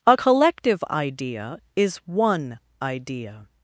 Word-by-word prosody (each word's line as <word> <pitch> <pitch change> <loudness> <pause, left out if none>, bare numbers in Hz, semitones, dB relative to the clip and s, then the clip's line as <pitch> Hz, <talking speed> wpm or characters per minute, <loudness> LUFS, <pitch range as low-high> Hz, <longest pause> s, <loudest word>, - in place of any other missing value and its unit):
A 245 +2 +10
collective 255 - +4
idea 130 -6 -5
is 200 -2 0
one 175 - -1 0.2
Idea. 125 -6 -8
145 Hz, 100 wpm, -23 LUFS, -, 0.2 s, A